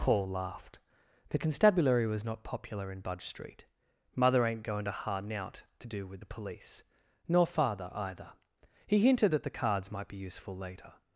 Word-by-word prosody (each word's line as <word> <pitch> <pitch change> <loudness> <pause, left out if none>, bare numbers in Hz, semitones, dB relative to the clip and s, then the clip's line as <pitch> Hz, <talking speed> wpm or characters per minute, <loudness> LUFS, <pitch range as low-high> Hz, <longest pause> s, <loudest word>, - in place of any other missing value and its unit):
Paul 100 -2 +3
laughed. 95 -1 -7 0.5
The - - +1
constabulary 155 - +5
was 110 0 -2
not 110 0 -5
popular 100 -2 -7
in 95 0 -10
Budge 90 -1 -6
Street. - - -10 0.5
"Mother 125 -1 +5
ain't 115 -1 -3
going 105 -2 -3
to 100 - -1
ha' 100 -1 -3
nowt 105 -2 -7
to 125 - -9
do 100 -4 -6
with 95 0 -13
the - - -15
police, - - -9 0.4
nor 175 0 +6
father, 120 - 0
either." 95 -3 -7 0.5
He 210 0 +4
hinted 235 -5 +6
that 155 - +2
the - - -3
cards 100 -5 -1
might 100 -1 -6
be 100 - -12
useful 95 0 -7
later. 95 0 -11
105 Hz, 180 wpm, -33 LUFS, 95-125 Hz, 0.5 s, nor